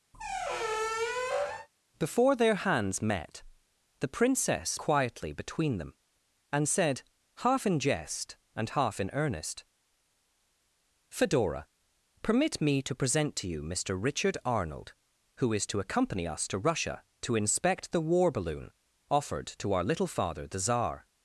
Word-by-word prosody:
Before 260 Hz, +4 st, +4 dB
their 225 Hz, -4 st, +5 dB
hands 100 Hz, -, +1 dB
met 105 Hz, -8 st, -3 dB, 0.6 s
the -, -, -1 dB
Princess 250 Hz, +2 st, +2 dB
quietly 130 Hz, -, 0 dB
between 140 Hz, -, -2 dB
them 75 Hz, -6 st, -9 dB, 0.6 s
and 145 Hz, +1 st, +2 dB
said, 145 Hz, -4 st, +3 dB, 0.3 s
half 255 Hz, 0 st, +2 dB
in 175 Hz, -7 st, +3 dB
jest 130 Hz, -, -1 dB, 0.2 s
and 110 Hz, -, -2 dB
half 110 Hz, -6 st, +1 dB
in 95 Hz, -2 st, -2 dB
earnest 140 Hz, -, -2 dB, 1.5 s
"Fedora, -, -, +1 dB, 0.6 s
permit 275 Hz, +8 st, +3 dB
me 145 Hz, -3 st, +3 dB
to -, -, -4 dB
present 145 Hz, +2 st, +2 dB
to 100 Hz, -, -3 dB
you 80 Hz, -4 st, -5 dB
Mister 90 Hz, +5 st, -2 dB
Richard 140 Hz, -, 0 dB
Arnold, 95 Hz, -, -3 dB, 0.4 s
who 125 Hz, -4 st, +1 dB
is 105 Hz, -1 st, +1 dB
to 105 Hz, -, -2 dB
accompany 100 Hz, -, -1 dB
us 75 Hz, -2 st, -2 dB
to -, -, -3 dB
Russia -, -, 0 dB, 0.2 s
to 120 Hz, -, -1 dB
inspect 110 Hz, -, +2 dB
the 175 Hz, -, +2 dB
war 175 Hz, +2 st, +4 dB
balloon 80 Hz, -, -5 dB, 0.4 s
offered 145 Hz, 0 st, 0 dB
to 100 Hz, -, -2 dB
our 90 Hz, -2 st, +2 dB
Little 170 Hz, +4 st, +1 dB
Father 80 Hz, -, -3 dB
the 95 Hz, -, -6 dB
Tsar. 120 Hz, +5 st, 0 dB
130 Hz, 135 wpm, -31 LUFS, -, 1.5 s, their